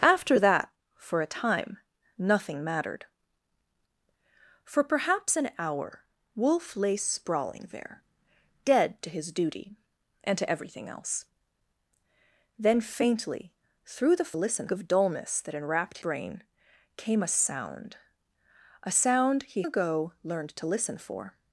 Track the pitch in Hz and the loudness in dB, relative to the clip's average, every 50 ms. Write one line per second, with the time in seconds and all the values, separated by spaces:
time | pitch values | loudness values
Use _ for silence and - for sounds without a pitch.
0 | - 320 370 359 - - 277 - 196 202 185 160 - - _ _ _ _ _ _ | 8 6 6 4 4 4 4 6 8 6 6 4 2 -2 _ _ _ _ _ _
1 | - - 175 165 156 - - - - 233 196 - - - 196 - _ _ _ _ | -8 -2 -2 -2 -2 -2 -4 -4 0 0 0 0 -2 -6 -12 -18 _ _ _ _
2 | _ _ _ - 185 190 208 196 - - 151 143 151 165 160 156 - - - - | _ _ _ -4 2 2 2 2 2 -6 -8 -6 -4 -4 -2 -2 -4 -4 -8 -10
3 | - _ _ _ _ _ _ _ _ _ _ _ _ _ _ _ _ _ _ _ | -14 _ _ _ _ _ _ _ _ _ _ _ _ _ _ _ _ _ _ _
4 | _ _ _ _ _ _ _ _ - - _ _ _ - - 294 285 285 311 294 | _ _ _ _ _ _ _ _ -20 -20 _ _ _ -2 0 0 2 2 2 0
5 | - 320 370 403 392 - - 320 285 - - - 170 156 147 143 - - - - | 2 2 0 0 2 0 0 0 0 -2 -4 -4 -4 -2 -2 -2 -4 -6 -10 -18
6 | _ _ _ _ _ _ _ 220 226 285 330 339 339 - - 196 196 202 196 208 | _ _ _ _ _ _ _ 2 2 4 4 2 -2 -6 -4 -2 0 0 0 -2
7 | - - - - _ - 170 147 131 90 - - - 180 - - - - - - | -2 -4 -4 -4 _ -2 -2 -2 -2 -4 -8 -12 -16 -14 -14 -14 -14 -14 -18 -20
8 | _ _ _ _ _ _ _ _ _ _ _ _ _ 269 269 240 170 151 - _ | _ _ _ _ _ _ _ _ _ _ _ _ _ 4 6 6 6 2 0 _
9 | - 165 160 170 151 175 156 - 175 156 - - - 196 208 _ _ _ _ _ | -12 -8 -8 -8 -8 -4 -2 0 0 0 -2 -6 -14 -14 -20 _ _ _ _ _
10 | _ _ _ _ - - 196 - 196 - 165 151 - - - - - - - - | _ _ _ _ -2 -2 0 0 0 -2 -2 -4 -4 -12 -12 -12 -12 -12 -12 -10
11 | - - - - - _ _ _ _ _ _ _ _ _ _ _ _ _ _ _ | -6 -6 -6 -6 -8 _ _ _ _ _ _ _ _ _ _ _ _ _ _ _
12 | _ _ _ _ _ _ _ _ _ _ _ - 214 208 233 240 226 - - - | _ _ _ _ _ _ _ _ _ _ _ 2 2 4 4 4 2 -2 -2 2
13 | 240 240 233 220 - 165 131 - - - _ _ _ _ _ _ _ - - - | 2 2 2 2 0 -6 -6 -8 -8 -16 _ _ _ _ _ _ _ -20 -6 0
14 | 247 302 359 359 330 - - 160 180 220 - - - 175 190 190 190 - 180 190 | 4 4 4 4 2 -4 -2 -2 -2 -2 -2 -4 -2 -4 -4 -6 0 2 4 4
15 | 196 185 160 - - - - - - - 151 147 147 147 160 165 175 - - - | 4 4 0 -4 -6 -4 -6 -6 -6 -6 -8 -6 -4 -2 0 -2 -2 -4 -10 -6
16 | - 170 151 131 92 90 78 - - _ _ _ _ _ _ _ _ _ _ - | -4 -4 -4 -4 -6 -10 -10 -12 -16 _ _ _ _ _ _ _ _ _ _ -10
17 | - 220 220 220 185 - - - - - 151 135 113 78 67 - - - - - | -4 0 0 0 0 0 0 0 0 0 -2 -6 -8 -8 -10 -12 -14 -16 -18 -20
18 | - _ _ _ _ _ _ _ _ _ _ - - - - - - 190 190 - | -20 _ _ _ _ _ _ _ _ _ _ -20 -20 -20 -20 -12 -8 -2 0 2
19 | - 254 247 254 254 262 277 277 - - - 214 180 330 - 208 180 165 160 156 | 2 4 4 4 4 4 2 0 -2 -2 -4 -2 -2 0 0 0 0 2 0 0
20 | 156 170 _ _ - 160 170 165 151 151 - - - 160 185 233 - - - 165 | -2 -2 _ _ -8 -6 -6 -4 -6 -8 -10 -6 -4 -2 -2 -2 -2 -4 -6 -10
21 | - - 98 95 101 196 _ _ _ _ | -10 -10 -10 -8 -10 -12 _ _ _ _